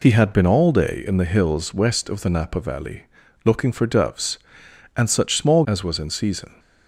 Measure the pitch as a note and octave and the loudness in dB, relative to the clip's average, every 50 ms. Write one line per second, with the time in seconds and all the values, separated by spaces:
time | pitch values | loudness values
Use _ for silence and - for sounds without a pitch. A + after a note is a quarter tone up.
0 | - C3+ G#2 A#2+ A2 G2+ - G2+ F2+ F2 G2+ C#3 F3 F3 C#3+ G2+ D2+ - - - | 6 6 6 6 4 4 2 2 4 4 4 4 4 4 4 2 0 0 -4 -6
1 | - - F#2+ F#2 F2+ E2 F2+ G#2 F#2 D#2+ D2+ D2+ D#2+ - - F#2 G#2 A#2+ A2+ - | -4 -2 0 0 0 2 2 2 2 2 0 -2 -4 -6 -2 -2 0 0 0 -2
2 | - - - G2 - F#2+ F2 E2 D#2 - - F2 - D2+ C2 C#2+ D2+ - - - | -6 -8 -10 -6 -2 -2 -2 -2 -2 -4 -6 -6 -6 -6 -8 -8 -10 -12 -14 -14
3 | - _ _ - _ _ _ _ _ A2+ A2 - - B2+ - - A#2+ A2+ - A2+ | -18 _ _ -20 _ _ _ _ _ 0 0 2 -2 -4 -2 -2 -4 0 2 0
4 | D#2+ - - - - - - - _ _ - - - - - - - _ _ - | 0 0 -4 -8 -8 -8 -8 -10 _ _ -20 -20 -20 -20 -20 -20 -20 _ _ -2
5 | A#2 G#2 - - - - - - - D3 D#3 E3 D#3 A#2 G#2 F#2 - F2 D#2+ - | -2 0 0 -2 0 -2 -2 -2 2 2 4 4 2 0 -2 -2 -2 -6 -6 -6
6 | D#2+ D2+ - - A2 G#2 F#2 - - - - _ _ _ _ _ _ | -6 -8 -6 -4 -4 -4 -4 -4 -10 -16 -20 _ _ _ _ _ _